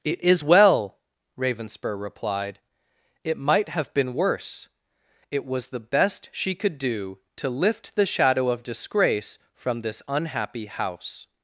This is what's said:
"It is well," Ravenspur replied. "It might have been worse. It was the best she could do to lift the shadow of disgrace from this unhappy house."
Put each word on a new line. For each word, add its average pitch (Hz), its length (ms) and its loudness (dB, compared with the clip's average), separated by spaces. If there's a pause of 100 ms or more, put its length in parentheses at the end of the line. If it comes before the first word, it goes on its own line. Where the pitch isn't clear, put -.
"It - 180 -4
is 175 220 2
well," 156 580 6 (380)
Ravenspur 113 600 -4
replied. 101 600 -4 (640)
"It 160 140 -2
might 160 320 0
have 156 240 -4
been 127 200 2
worse. 147 540 -2 (640)
It 139 140 -4
was 127 240 -4
the 123 100 -6
best 143 520 0
she - 240 -4
could 180 240 -2
do 107 400 -4 (180)
to 139 120 -4
lift 156 460 -2
the 202 100 2
shadow 131 440 2
of 120 140 -2
disgrace 120 760 0 (160)
from 117 260 -4
this 107 260 -6
unhappy 139 600 -4
house." - 600 -8 (160)